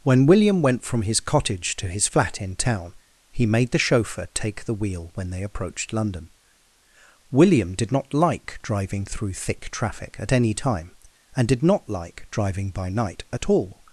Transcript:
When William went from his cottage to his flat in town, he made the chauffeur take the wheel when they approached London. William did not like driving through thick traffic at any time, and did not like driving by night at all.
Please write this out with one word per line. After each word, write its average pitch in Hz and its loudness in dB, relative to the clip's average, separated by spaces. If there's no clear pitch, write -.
When 131 6
William 196 6
went 127 2
from 117 -2
his 107 0
cottage - -2
to - -6
his 95 0
flat - 0
in 95 -6
town, 98 -2
he 120 2
made 117 2
the - 2
chauffeur 101 0
take - -6
the 117 -2
wheel 92 -6
when 92 -6
they 92 -6
approached - -8
London. 98 -4
William 127 6
did 95 -2
not 135 -2
like 151 -2
driving 98 -4
through 98 -6
thick - -8
traffic - -8
at 98 -6
any 120 2
time, 90 -4
and 117 0
did 127 2
not 185 2
like 87 -8
driving 98 -2
by 92 -6
night 98 -4
at - -6
all. 131 0